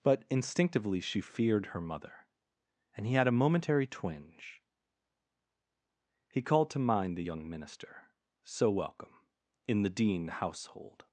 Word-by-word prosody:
But 135 -1 +4
instinctively 130 - +1
she - - -2
feared 110 -4 0
her 85 - -7
mother; 80 -3 -11 0.7
and 105 - -7
he 120 - -1
had 130 -1 +5
a - - +5
momentary 145 +2 +3
twinge 80 - -10 1.7
he 130 - -1
called 155 +4 +4
to 145 - -4
mind 100 -8 +1
the 85 - -4
young 80 -2 -7
minister 80 -2 -14 0.3
so - - +1
welcome - - -6 0.4
in 105 - +2
the 100 - +2
Dean 95 -4 0
household. - - -8
105 Hz, 135 wpm, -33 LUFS, 85-135 Hz, 1.7 s, had